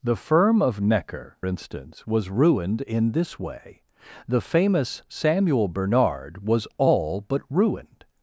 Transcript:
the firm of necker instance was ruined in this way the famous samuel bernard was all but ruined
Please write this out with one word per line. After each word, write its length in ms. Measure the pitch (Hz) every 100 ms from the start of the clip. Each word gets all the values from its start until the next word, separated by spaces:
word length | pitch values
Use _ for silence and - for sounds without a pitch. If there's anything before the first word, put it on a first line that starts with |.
the 120 | 120
firm 480 | 113 - 160 208 226
of 180 | 139 101
necker 560 | 101 107 - 73 62 _ 92
instance 600 | 92 - 71 67 - -
was 240 | 110 95
ruined 520 | 98 165 120 87 110
in 320 | - 113 113
this 260 | 127 175 -
way 420 | 85 67 98 - _ _ - - -
the 140 | 123
famous 640 | - 165 202 180 127 - _
samuel 640 | - 151 175 190 131 101
bernard 760 | 90 98 120 107 69 71 87 101
was 220 | 113 - -
all 460 | 139 117 78 95
but 220 | 107 139 -
ruined 540 | 151 214 87 - _ - _